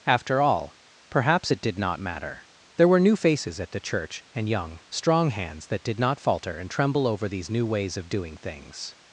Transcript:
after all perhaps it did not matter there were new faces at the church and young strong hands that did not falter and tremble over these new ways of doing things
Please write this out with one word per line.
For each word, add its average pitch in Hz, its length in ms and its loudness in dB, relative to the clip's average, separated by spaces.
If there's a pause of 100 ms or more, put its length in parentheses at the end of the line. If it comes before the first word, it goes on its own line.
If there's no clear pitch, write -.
after 131 360 4
all 95 340 2 (340)
perhaps 151 440 2
it 120 100 0
did 98 160 -2
not 90 220 -2
matter 80 480 -10 (300)
there 170 100 6
were 180 120 6
new 202 160 6
faces 143 440 0
at 92 120 -8
the 104 80 -6
church - 440 -6 (100)
and 110 140 -4
young 87 320 -4 (100)
strong 165 420 2
hands 82 360 -8
that - 160 -4
did 110 160 -4
not 127 200 0
falter 90 380 -2
and 92 140 -10
tremble 139 360 2
over 107 200 0
these 95 220 -6
new 117 160 0
ways 101 320 -2
of 87 100 -8
doing 85 300 -4
things 71 580 -12 (180)